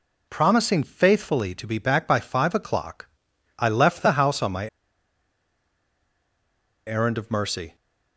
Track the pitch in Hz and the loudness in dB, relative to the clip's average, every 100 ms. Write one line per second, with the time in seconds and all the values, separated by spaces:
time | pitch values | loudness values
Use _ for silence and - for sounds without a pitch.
0 | _ _ _ - 160 233 - 180 127 _ | _ _ _ 0 4 4 2 -2 -2 _
1 | 185 208 - 139 98 90 107 110 131 143 | 4 4 0 -4 -2 -8 -6 -4 0 0
2 | 160 131 - 127 160 208 - 104 82 - | 2 0 0 -2 0 -2 -4 -6 -6 -18
3 | - _ _ _ _ - 117 110 156 - | -20 _ _ _ _ -4 -2 4 2 4
4 | 220 143 139 - 107 92 107 _ _ _ | 0 2 0 0 -4 -6 -10 _ _ _
5 | _ _ _ _ _ _ _ _ _ _ | _ _ _ _ _ _ _ _ _ _
6 | _ _ _ _ _ _ _ _ - 110 | _ _ _ _ _ _ _ _ -6 -2
7 | 117 113 104 107 101 - 82 _ _ _ | -2 -2 -4 -4 -4 -8 -10 _ _ _
8 | _ | _